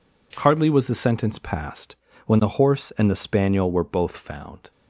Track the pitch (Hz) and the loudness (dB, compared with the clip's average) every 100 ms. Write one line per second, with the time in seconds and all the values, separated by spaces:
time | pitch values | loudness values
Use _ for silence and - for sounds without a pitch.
0 | _ _ _ - 143 151 156 143 127 113 | _ _ _ 2 2 4 4 2 2 -2
1 | 123 117 117 107 - - 160 - - - | 0 0 -2 -4 -8 -8 -8 -14 -20 -20
2 | _ - - 110 104 - 139 139 - - | _ -20 0 2 2 2 2 2 -4 0
3 | 104 92 - 104 98 98 92 87 82 90 | 0 0 -2 0 2 2 2 0 -2 -2
4 | 85 - - - - - - _ | -2 -4 -14 -14 -14 -18 -20 _